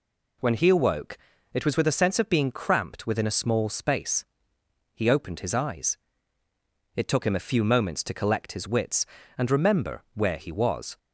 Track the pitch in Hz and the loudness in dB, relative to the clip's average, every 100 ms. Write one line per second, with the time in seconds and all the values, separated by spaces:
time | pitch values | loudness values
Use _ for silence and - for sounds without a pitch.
0 | _ _ _ _ 123 113 170 180 123 76 | _ _ _ _ -2 4 4 6 4 0
1 | - - _ _ _ 131 151 139 156 - | -6 -16 _ _ _ -2 0 2 0 2
2 | 185 208 214 160 135 - - 156 80 - | 2 2 2 2 2 -2 0 0 0 -8
3 | - 110 107 - 120 113 107 - - 135 | -2 0 0 0 0 0 0 -2 -2 -2
4 | - - - _ _ _ _ _ _ _ | -2 -6 -6 _ _ _ _ _ _ _
5 | 113 143 - 85 90 117 147 82 - - | 2 2 0 -8 -4 -4 -4 -6 -6 -8
6 | _ _ _ _ _ _ _ _ _ - | _ _ _ _ _ _ _ _ _ -6
7 | - 135 107 95 - 123 107 120 95 80 | 0 0 0 -2 0 0 4 2 0 -4
8 | - 95 101 107 - 92 95 113 - - | -8 -4 0 -2 -4 -12 -2 -2 -2 -6
9 | - - - - 123 139 185 202 78 58 | -6 -10 -16 -6 0 2 2 2 -2 -8
10 | _ - 101 78 85 85 117 67 - - | _ -2 -2 -2 -6 -2 -2 -2 -8 -16
11 | _ | _